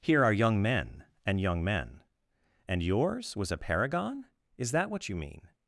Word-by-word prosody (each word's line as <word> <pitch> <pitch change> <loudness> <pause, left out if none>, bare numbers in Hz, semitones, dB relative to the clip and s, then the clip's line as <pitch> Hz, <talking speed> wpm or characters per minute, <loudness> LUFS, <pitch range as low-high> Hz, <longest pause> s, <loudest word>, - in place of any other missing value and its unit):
Here 155 -6 +6
are 110 - +6
young 110 -1 +4
men 125 +4 0 0.2
and 100 -1 +2
young 90 -3 0
men." 100 0 -2 0.7
"And 90 -2 0
yours 180 - 0
was 100 -4 -3
a - - -1
paragon 245 - -1 0.3
is 125 -2 -2
that 175 +5 +2
what 205 - -5
you 95 - -5
mean?" 75 -3 -11
110 Hz, 180 wpm, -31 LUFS, -, 0.7 s, Here